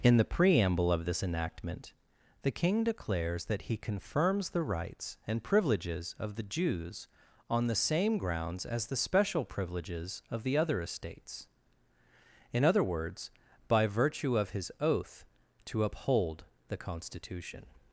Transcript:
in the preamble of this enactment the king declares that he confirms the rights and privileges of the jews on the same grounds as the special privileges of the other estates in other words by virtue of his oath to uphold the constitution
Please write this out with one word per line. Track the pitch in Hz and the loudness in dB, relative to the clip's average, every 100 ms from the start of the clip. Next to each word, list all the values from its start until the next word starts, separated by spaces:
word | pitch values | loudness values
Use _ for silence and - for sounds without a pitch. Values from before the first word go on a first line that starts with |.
in | 123 120 | 8 6
the | |
preamble | 107 - 185 151 95 87 87 | 6 4 6 6 6 4 4
of | 85 | 2
this | 85 85 | 2 -2
enactment | 92 82 82 - 90 - - _ _ _ _ _ | -2 -2 -2 -4 -8 -8 -12 _ _ _ _ _
the | 139 | -4
king | - 175 214 | 0 0 2
declares | 226 220 - 92 85 85 | 0 -4 -2 0 0 -2
that | - 101 | -2 -4
he | - 110 | -2 -4
confirms | - 101 - 143 175 202 185 | -2 -6 -2 0 2 0 -2
the | 175 | -4
rights | 143 85 87 - - - - | -2 -2 -4 -10 -14 -10 -4
and | 113 | -4
privileges | - 208 175 101 87 82 85 - | 2 2 4 0 0 -6 -6 -8
of | 104 | -8
the | 104 | -6
jews | 101 156 175 90 82 98 - _ _ _ _ | -6 -2 0 0 -4 -10 -16 _ _ _ _
on | 117 120 | 0 0
the | |
same | 110 - 156 208 214 | 0 0 0 0 0
grounds | 95 82 82 92 | 0 -2 -2 -6
as | - 117 - | -4 -6 -4
the | - | -4
special | - 185 202 165 | 2 2 2 -2
privileges | 120 - 90 90 - 85 90 - _ | -4 -4 -2 -4 -4 -6 -6 -10 _
of | 117 | -6
the | 123 139 | -2 0
other | 165 107 | 0 -2
estates | 85 - 85 87 - - - _ _ _ _ _ _ _ _ - _ | -4 -8 -10 -12 -14 -16 -16 _ _ _ _ _ _ _ _ -20 _
in | 123 | 2
other | 147 196 | 4 4
words | 110 82 82 92 - _ _ _ _ | 2 0 -4 -8 -16 _ _ _ _
by | 113 107 | 4 4
virtue | 104 143 - 139 117 | 2 0 0 0 2
of | 101 | 0
his | 101 90 - | -4 -8 -2
oath | 156 113 78 - - _ _ _ - | 0 0 -2 -14 -20 _ _ _ -6
to | 113 | -2
uphold | 107 - - 123 85 80 - _ _ | -2 -2 2 2 2 -4 -14 _ _
the | 104 | -8
constitution | - 85 - 90 - 92 - - - - _ | -6 -8 -8 -12 -10 -10 -10 -14 -16 -20 _